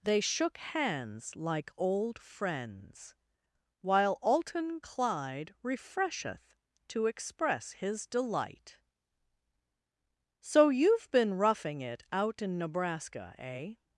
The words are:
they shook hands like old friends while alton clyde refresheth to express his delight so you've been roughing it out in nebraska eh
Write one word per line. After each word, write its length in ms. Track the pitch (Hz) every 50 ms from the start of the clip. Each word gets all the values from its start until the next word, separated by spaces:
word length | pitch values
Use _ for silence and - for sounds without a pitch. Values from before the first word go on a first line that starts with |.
| -
they 160 | 214 214 214
shook 380 | 202 - - - 320 339 _
hands 760 | - - - - 320 294 233 160 135 123 110 107 110 - - -
like 340 | - 160 165 160 156 151 - _
old 400 | - 185 185 190 196 214 233 233
friends 960 | - - - - - 208 180 160 135 123 113 101 95 101 - - - - - _ _ _ _ _ _ _ _ _ _ _ _ _ _
while 360 | - 185 190 196 202 202 190 - -
alton 580 | 247 254 330 330 - - 339 330 330 330 320
clyde 760 | - - - - 247 233 190 151 139 131 131 139 156 175 _ _ -
refresheth 880 | 247 269 - - - - 381 381 359 - - - 110 95 - _ _ _ _ _ _ _ _ _
to 200 | - - 233 220
express 760 | 220 - - - - - - 330 294 165 117 - - - -
his 240 | 190 196 214 214 -
delight 720 | _ - 240 262 240 196 151 120 - - _ _ - - _ _ _ _ _ _ _ _ _ _ _ _ _ _ _ _ _ _ _ _ _ _ _ _ _ _ _ _ _ _ _ _ _
so 300 | _ - - 302 302 302
you've 420 | 262 247 294 392 466 453 - _
been 240 | - 254 226 208 190
roughing 460 | 185 202 220 214 - - 160 147 143
it 240 | 131 120 120 - - _
out 280 | - 190 208 220 220 -
in 180 | 214 190 180 175
nebraska 760 | 170 165 156 180 180 175 165 160 - - - 113 95 85 90 -
eh 400 | 131 131 127 127 147 202 226 _ _ _ _